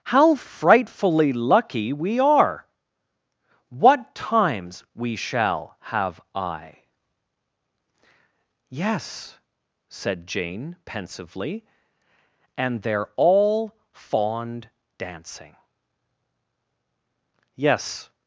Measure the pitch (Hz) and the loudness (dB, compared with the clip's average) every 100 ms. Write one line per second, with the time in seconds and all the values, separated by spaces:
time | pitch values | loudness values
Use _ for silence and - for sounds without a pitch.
0 | - 254 320 277 - - 160 233 220 - | 2 4 6 4 -4 0 6 6 4 -2
1 | 196 160 151 120 120 202 - 120 107 143 | 0 4 2 2 4 2 2 -4 -4 -4
2 | 175 240 277 294 120 78 _ _ _ _ | -4 0 4 4 4 0 _ _ _ _
3 | _ _ _ _ _ _ _ 123 226 277 | _ _ _ _ _ _ _ 4 6 6
4 | 233 - - 226 180 107 87 90 _ - | -2 -14 0 2 2 0 -8 -16 _ -8
5 | 120 110 - 123 104 82 80 _ - 110 | -6 -6 -4 0 0 0 -6 _ -6 -2
6 | 95 85 _ 98 90 80 80 - _ _ | -2 -6 _ -6 -6 -8 -12 -20 _ _
7 | _ _ _ _ _ _ _ _ _ _ | _ _ _ _ _ _ _ _ _ _
8 | _ _ _ _ _ _ _ 127 202 196 | _ _ _ _ _ _ _ -6 -4 -4
9 | - - - - _ _ _ _ _ - | -8 -16 -18 -20 _ _ _ _ _ -8
10 | - 90 85 101 85 95 151 175 - 110 | -6 -6 -6 -6 -6 -8 -12 -14 -12 -12
11 | 87 - 85 95 113 220 _ _ _ _ | -10 -14 -14 -10 -8 -8 _ _ _ _
12 | _ _ _ _ _ - 127 117 113 104 | _ _ _ _ _ -6 -4 -4 -2 -4
13 | 104 - 160 196 208 220 220 _ _ - | -4 0 4 4 2 0 -6 _ _ -20
14 | - - 107 113 117 117 113 _ _ _ | -4 -2 -2 -4 -8 -10 -14 _ _ _
15 | 90 85 82 - 78 _ _ _ _ _ | -12 -12 -18 -20 -20 _ _ _ _ _
16 | _ _ _ _ _ _ _ _ _ _ | _ _ _ _ _ _ _ _ _ _
17 | _ _ _ _ _ - 143 117 - - | _ _ _ _ _ -2 0 0 -2 -14
18 | - _ | -18 _